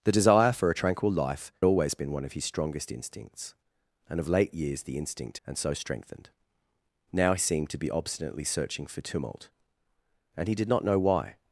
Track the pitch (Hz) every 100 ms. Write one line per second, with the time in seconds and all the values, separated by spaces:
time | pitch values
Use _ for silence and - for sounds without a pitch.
0 | - 104 104 107 120 123 90 82 92 90
1 | 104 87 67 69 - _ 92 95 76 -
2 | 71 71 69 76 - - 78 73 - 60
3 | - - 107 - - _ _ _ _ _
4 | _ 82 78 92 101 82 73 69 - 67
5 | 76 - 62 - - 69 78 71 - 58
6 | - - - _ _ _ _ _ _ _
7 | _ 90 90 92 - 78 76 71 76 80
8 | 80 - 78 - 73 - 67 - 71 -
9 | - 80 62 - - _ _ _ _ _
10 | _ _ _ - 98 107 107 123 101 98
11 | 95 90 50 - _